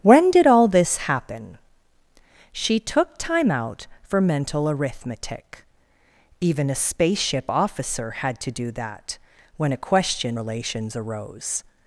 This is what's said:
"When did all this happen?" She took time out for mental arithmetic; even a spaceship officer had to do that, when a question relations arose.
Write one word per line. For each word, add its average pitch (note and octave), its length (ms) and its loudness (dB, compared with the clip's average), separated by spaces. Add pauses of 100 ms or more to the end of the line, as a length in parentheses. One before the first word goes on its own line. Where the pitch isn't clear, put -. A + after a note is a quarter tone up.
"When D#4 300 8
did F4 160 6
all A#3 200 8
this F3+ 300 2
happen?" A2+ 600 -6 (920)
She - 280 -2
took - 380 0
time E4 340 0
out A#2 360 -4 (160)
for - 160 0
mental D3+ 500 0
arithmetic; - 920 -8 (760)
even D3+ 300 0
a C3+ 60 -2
spaceship - 720 -2
officer B2+ 640 -4
had B2+ 300 -6
to C3 100 -6
do A#2+ 200 -6
that, A2 480 -12 (380)
when D3 140 0
a B2+ 60 -2
question D3+ 600 -2
relations A2+ 600 -6
arose. G#2+ 680 -8 (220)